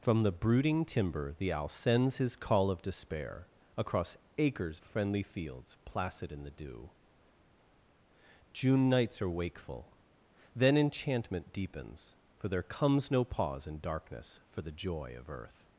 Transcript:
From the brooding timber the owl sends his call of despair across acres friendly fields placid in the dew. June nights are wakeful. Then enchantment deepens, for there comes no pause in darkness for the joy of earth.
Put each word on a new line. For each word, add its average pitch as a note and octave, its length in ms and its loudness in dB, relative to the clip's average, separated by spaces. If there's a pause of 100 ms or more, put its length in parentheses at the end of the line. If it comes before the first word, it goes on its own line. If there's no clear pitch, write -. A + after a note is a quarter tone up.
From A2+ 220 4
the G#2 80 6
brooding C3 520 4
timber D#2 480 0
the F2 220 -2
owl D2 160 -2
sends B2+ 480 2
his B2+ 180 0
call G2 360 4
of F2+ 100 -2
despair D#2 680 -8 (260)
across G2+ 400 -2 (220)
acres G#2+ 420 -2
friendly G2+ 440 -2
fields C#2 600 -10
placid F2+ 480 -6
in C#2+ 120 -10
the C#2+ 80 -12
dew. B1+ 400 -14 (1600)
June C3 340 6
nights B2+ 340 2
are F#2 80 0
wakeful. E2+ 680 -6 (560)
Then C3 240 6
enchantment B2+ 760 0
deepens, D#2 680 -8 (180)
for - 120 -8
there F2+ 140 0
comes C#3 480 2
no B2+ 140 4
pause C#2+ 420 -4
in D#2 140 -8
darkness D#2 680 -8
for - 160 -10
the D#2 160 -12
joy D2+ 400 -6
of B1+ 100 -16
earth. A#1+ 380 -14 (120)